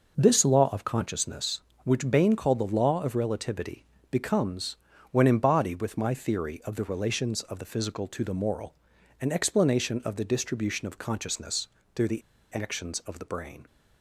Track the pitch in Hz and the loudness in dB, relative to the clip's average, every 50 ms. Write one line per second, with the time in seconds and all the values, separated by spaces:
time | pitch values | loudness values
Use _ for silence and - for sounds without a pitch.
0 | _ _ _ - 139 220 240 - - 143 131 135 135 - - 104 - - - 113 | _ _ _ 6 6 6 6 6 4 6 6 6 6 4 2 -6 -4 -2 -2 -2
1 | - - - - - - - 98 - - - - _ _ _ _ _ 127 131 127 | -2 -2 -4 -6 -6 -6 -6 -8 -6 -6 -8 -8 _ _ _ _ _ 0 2 2
2 | 143 131 113 143 165 208 220 214 - 143 131 113 107 98 107 110 117 139 156 180 | 2 4 4 6 6 6 4 2 2 2 2 2 0 0 2 2 2 2 2 0
3 | 165 135 113 120 117 113 110 - - - 107 - 90 - - - _ _ _ _ | -2 -2 0 0 0 0 -2 -4 -4 -6 -4 -4 -6 -8 -10 -14 _ _ _ _
4 | _ _ - 123 - - 214 214 131 92 90 92 - - - _ _ _ _ - | _ _ -2 -2 0 2 0 0 0 -2 -4 -6 -8 -10 -10 _ _ _ _ -20
5 | - _ - 127 131 131 120 110 117 135 156 160 120 90 87 90 110 107 - - | -18 _ 4 6 6 6 6 6 4 4 4 4 0 -2 -4 -4 -6 -4 -2 -2
6 | 110 113 127 123 - - 110 92 82 76 80 - - 107 107 110 104 101 95 90 | -2 -2 -2 -2 -2 -2 -2 0 -2 -4 -8 -8 -10 -8 -6 -6 -4 -4 -4 -2
7 | 104 107 - - 131 117 110 - - - - 92 92 - - 113 110 107 - - | -2 -2 -2 -2 -2 -2 -4 -6 -6 -10 -10 -12 -12 -6 -4 -4 -4 -4 -4 -6
8 | 101 95 - - 117 101 95 92 101 107 98 - 110 - _ _ _ _ _ _ | -8 -8 -4 -6 -4 -4 -2 -2 -2 -2 -2 -4 -8 -14 _ _ _ _ _ _
9 | _ _ _ _ 127 143 156 175 - - - 214 180 139 123 123 - - 117 123 | _ _ _ _ -4 -2 -2 -2 -2 2 4 4 4 6 4 2 0 0 -4 -4
10 | - 113 101 107 107 98 127 123 - - 135 113 107 104 - - - 98 - _ | -4 -4 -4 -4 -2 -2 -2 -2 -2 -4 -4 -2 -2 -2 -2 -4 -6 -8 -10 _
11 | - - 113 104 - 92 - - 85 85 - - - _ _ _ _ _ _ - | -6 -4 -4 -4 -4 -8 -8 -8 -8 -6 -6 -6 -6 _ _ _ _ _ _ -2
12 | 117 107 110 110 _ _ _ _ _ _ - 107 104 - - - 90 85 82 - | 0 0 0 -6 _ _ _ _ _ _ -6 -6 -6 -6 -8 -8 -8 -8 -8 -8
13 | _ - 87 - - _ 90 87 - - - - - - _ _ _ _ _ _ | _ -10 -12 -12 -10 _ -8 -8 -8 -10 -16 -20 -20 -20 _ _ _ _ _ _